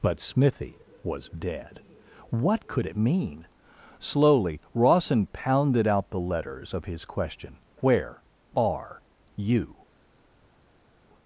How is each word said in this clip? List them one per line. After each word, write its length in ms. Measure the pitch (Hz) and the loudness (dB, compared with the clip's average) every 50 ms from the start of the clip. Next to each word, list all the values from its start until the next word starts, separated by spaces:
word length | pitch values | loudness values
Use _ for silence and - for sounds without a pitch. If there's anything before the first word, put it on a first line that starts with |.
But 180 | - 92 87 - | 2 0 0 -2
Smithy 600 | - - - 127 135 143 - - - 62 - - - - - - - | -8 -2 2 2 2 2 2 -2 -12 -12 -12 -20 -20 -20 -20 -10 -6
was 260 | 92 76 69 65 | -6 -6 -6 -8
dead! 540 | - - 82 87 90 82 71 - - - - - - - - _ - - - - - | -14 -12 -8 -6 -6 -6 -6 -10 -14 -20 -20 -20 -20 -20 -20 _ -20 -20 -20 -10 -4
What 380 | - 113 120 180 220 220 - | -4 0 2 0 0 0 -4
could 180 | - - 135 110 | -4 -4 -4 -4
it 100 | 82 87 | -2 -2
mean? 520 | 104 107 120 165 190 147 85 73 80 82 - _ _ _ - - - - - - | 0 0 2 2 0 -2 -4 -8 -12 -18 -20 _ _ _ -20 -20 -20 -20 -20 -20
Slowly 640 | - - - - 143 147 151 147 127 98 85 78 78 _ _ _ | -14 -12 -4 0 4 6 6 6 4 4 0 -4 -6 _ _ _
Rawson 520 | 117 117 131 165 180 - - 147 117 98 | 4 4 6 6 4 2 2 2 2 2
pounded 600 | - - - - 120 135 139 147 147 123 120 107 | 0 -6 -6 -2 2 2 2 4 4 2 2 2
out 240 | 107 101 101 98 _ | 4 2 2 0 _
the 100 | - 92 | -6 -4
letters 520 | 90 90 87 82 - 67 67 65 71 - | -2 -2 -2 -2 -4 -6 -12 -12 -10 -8
of 140 | - 87 - | -8 -6 -6
his 180 | - 85 78 - | -6 -10 -10 -10
question: 560 | - - - 85 73 - - - 71 67 - _ _ _ - | -8 -4 -4 -4 -4 -6 -14 -16 -18 -18 -20 _ _ _ 0
"Where, 400 | - 131 123 98 67 - - - _ _ _ _ _ _ - | 4 4 4 4 2 -4 -12 -18 _ _ _ _ _ _ 0
are, 460 | 131 117 101 80 - - - - - _ _ _ _ _ _ _ | 0 2 2 0 -2 -8 -12 -16 -20 _ _ _ _ _ _ _
you?" 400 | - 101 104 120 110 78 - - - - _ _ _ _ _ _ _ _ _ _ _ _ _ _ _ _ _ _ _ _ _ _ _ _ _ 427 _ _ | -6 0 2 2 2 0 -2 -10 -20 -20 _ _ _ _ _ _ _ _ _ _ _ _ _ _ _ _ _ _ _ _ _ _ _ _ _ -20 _ _